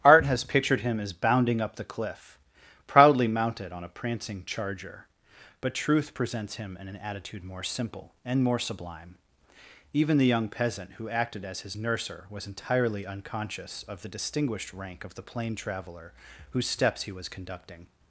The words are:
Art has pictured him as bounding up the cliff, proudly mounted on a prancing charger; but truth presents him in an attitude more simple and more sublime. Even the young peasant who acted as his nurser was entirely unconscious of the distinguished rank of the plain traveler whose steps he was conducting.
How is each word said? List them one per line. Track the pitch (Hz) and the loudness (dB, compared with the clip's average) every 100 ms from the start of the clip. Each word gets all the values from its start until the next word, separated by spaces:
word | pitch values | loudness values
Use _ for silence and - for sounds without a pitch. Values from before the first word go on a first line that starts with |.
Art | 143 160 | 12 10
has | 143 127 | 8 0
pictured | - 139 - 127 | 2 0 2 0
him | 120 110 | 2 -2
as | 104 | -4
bounding | 92 117 127 120 113 | -2 2 4 4 2
up | 107 | -2
the | - | -6
cliff, | 101 - 107 - - - _ _ - - - | -10 -6 -6 -6 -18 -20 _ _ -20 -20 6
proudly | 139 147 131 117 | 10 10 10 4
mounted | 113 113 110 92 | 2 -2 -4 -10
on | 87 | -10
a | 87 | -12
prancing | - 117 117 - 101 85 | -8 -6 -6 -6 -8 -8
charger; | - 98 95 92 101 - _ _ - - _ | -6 -6 -6 -10 -16 -20 _ _ -20 -20 _
but | 131 | -6
truth | - - 151 143 | -2 2 2 2
presents | - 120 117 107 | -4 -4 -4 -6
him | - 101 92 | -8 -10 -10
in | 95 | -12
an | 98 | -10
attitude | 104 101 - 104 | -8 -8 -10 -12
more | 92 92 | -10 -8
simple | 95 - 117 - - _ | -6 -4 -4 -6 -14 _
and | 120 131 | -2 2
more | 127 120 | 2 2
sublime. | - 95 85 80 85 90 _ _ _ - - - _ | -2 -6 -8 -12 -16 -20 _ _ _ -20 -20 -20 _
Even | 143 151 151 | 0 4 6
the | |
young | 127 117 110 | 6 4 0
peasant | - 120 110 90 - | -2 -2 -2 -12 -10
who | 110 | -4
acted | 117 117 104 | -2 -2 -4
as | 95 92 | -8 -10
his | 101 | -10
nurser | 104 113 113 - 85 92 | -6 -2 -2 -4 -10 -12
was | 104 101 | -12 -12
entirely | 98 - 127 120 104 | -12 0 2 2 -2
unconscious | 95 98 - 110 104 - 87 - - | -8 -10 -8 -6 -6 -8 -12 -14 -12
of | 98 | -12
the | 107 | -10
distinguished | 104 - 147 143 104 - | -8 -6 -2 -2 -4 -8
rank | 95 95 87 | -10 -12 -10
of | 92 | -14
the | - | -14
plain | - 123 113 | -10 -6 -4
traveler | 107 - 95 90 85 82 - - - - | -4 -6 -6 -8 -14 -18 -20 -20 -20 -6
whose | 127 - | -4 -2
steps | - 123 - | 2 2 2
he | - | -10
was | 92 87 | -10 -12
conducting. | - 92 90 - 85 87 _ _ | -12 -10 -12 -14 -18 -20 _ _